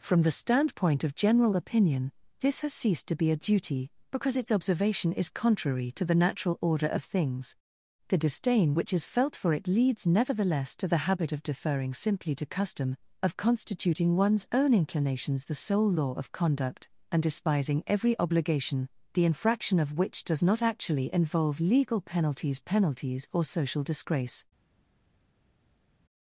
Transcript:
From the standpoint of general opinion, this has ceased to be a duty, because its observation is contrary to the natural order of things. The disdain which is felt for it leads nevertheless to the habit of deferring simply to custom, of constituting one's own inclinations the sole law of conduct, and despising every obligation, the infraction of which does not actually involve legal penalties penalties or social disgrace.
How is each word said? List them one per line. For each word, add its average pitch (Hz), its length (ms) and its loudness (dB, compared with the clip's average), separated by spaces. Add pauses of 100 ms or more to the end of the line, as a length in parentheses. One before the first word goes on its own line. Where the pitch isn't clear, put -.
From 170 220 2
the 160 80 4
standpoint 233 720 0
of 147 120 -4
general 226 400 4
opinion, 165 560 2 (280)
this 277 220 0
has 294 120 -2
ceased - 340 0
to 165 80 -2
be 156 140 0
a 156 80 0
duty, 143 540 -2 (180)
because 269 260 -2
its 247 160 -2
observation 190 640 0
is - 160 -2
contrary 131 640 0
to - 120 -4
the 170 120 2
natural 175 460 2
order 156 260 0
of - 160 -2
things. 131 540 -4 (500)
The 180 100 0
disdain 160 560 2
which 160 200 0
is 170 120 0
felt 277 300 0
for 170 180 0
it - 140 -4
leads 226 400 2
nevertheless 185 680 0
to 185 100 -2
the 160 160 0
habit 180 300 -2
of 147 100 -6
deferring 135 500 -4
simply 185 420 -2
to 151 100 -6
custom, 135 500 -4 (260)
of 175 140 -2
constituting 175 800 0
one's 202 380 2
own 269 200 4
inclinations 143 720 0
the 147 160 -4
sole 208 300 2
law 147 220 0
of - 180 -8
conduct, 139 580 -2 (220)
and 165 100 2
despising 147 640 0
every 214 340 0
obligation, 151 680 0 (280)
the 175 100 4
infraction 185 560 0
of 147 160 -2
which - 260 -2
does 156 180 -2
not 202 200 2
actually 165 520 -2
involve 156 460 0
legal 226 400 2
penalties 151 600 -2
penalties 139 720 -2
or 170 100 0
social 151 400 -2
disgrace. 143 640 -4 (1800)